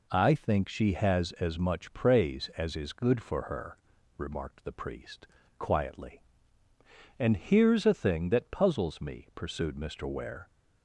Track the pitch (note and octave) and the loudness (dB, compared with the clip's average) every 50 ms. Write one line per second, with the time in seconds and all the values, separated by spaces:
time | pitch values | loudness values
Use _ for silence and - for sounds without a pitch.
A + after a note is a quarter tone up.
0 | _ _ - F#2 G2 A#2+ D#3+ - - - G#2+ G2 F#2 - - - A2 G#2 F2+ - | _ _ 2 4 4 4 4 2 2 2 2 2 2 -2 -2 0 2 2 2 2
1 | G#2+ G2 F#2 F2+ F2 E2 - - F#2 E2+ D#2+ E2 F2+ F2+ F2 E2+ - - _ - | 2 2 2 2 0 -2 -4 -4 -4 -4 -2 0 0 0 0 -2 -6 -16 _ 0
2 | - B2+ B2+ A#2 F2+ C#2+ C2 C2+ - - - - E2 E2 D#2 D#2+ D2 D2 - - | 4 4 6 6 4 2 -2 -8 -12 -12 -6 -6 -6 -4 -4 -6 -8 -8 -8 -2
3 | B2 A#2+ B2+ A#2 - - F2 C#2 - - D2 C2 - F2 - _ _ _ _ _ | 2 2 2 0 -2 -4 -6 -6 -4 -6 -8 -8 -8 -12 -16 _ _ _ _ _
4 | _ _ _ - D2 D2 D2+ D2 C2+ C2+ _ - _ C#2+ - - - C2+ A#1 A1+ | _ _ _ -10 -8 -6 -6 -8 -8 -10 _ -12 _ -12 -12 -8 -10 -10 -10 -12
5 | - - - _ - _ _ _ _ _ _ _ - - F#2 D2+ C#2+ C2+ - - | -16 -20 -20 _ -20 _ _ _ _ _ _ _ -2 0 0 0 0 -4 -10 -12
6 | C#2+ B1 - - _ _ _ _ _ _ _ _ _ _ _ _ _ _ - - | -14 -14 -16 -20 _ _ _ _ _ _ _ _ _ _ _ _ _ _ -20 -20
7 | - - _ - B2+ A2+ A2 F#2 - - F#3+ G#3+ A3+ A3+ A#3 A3 - A3 G3 - | -20 -20 _ -2 2 2 2 0 2 4 4 6 6 6 4 4 4 2 2 4
8 | - G#2 E2+ D#2+ E2+ F2 G#2+ B2 - _ - - F#3+ G3 D3+ A2+ F#2 D#2+ - - | 0 0 0 2 0 2 2 0 0 _ -2 2 2 2 2 0 -2 -4 -4 -8
9 | D2 C#2+ B1+ A#1+ - _ _ - F2 D#2+ - - E2+ D#2 C2+ C#2 D2+ D2+ - - | -10 -10 -10 -12 -16 _ _ -10 -10 -10 -4 -4 -4 -4 -4 -6 -8 -8 -8 -8
10 | - C#2+ C2+ C2 B1 A1+ A#1 - F2+ _ _ _ _ _ _ _ | -8 -6 -6 -6 -8 -8 -10 -12 -16 _ _ _ _ _ _ _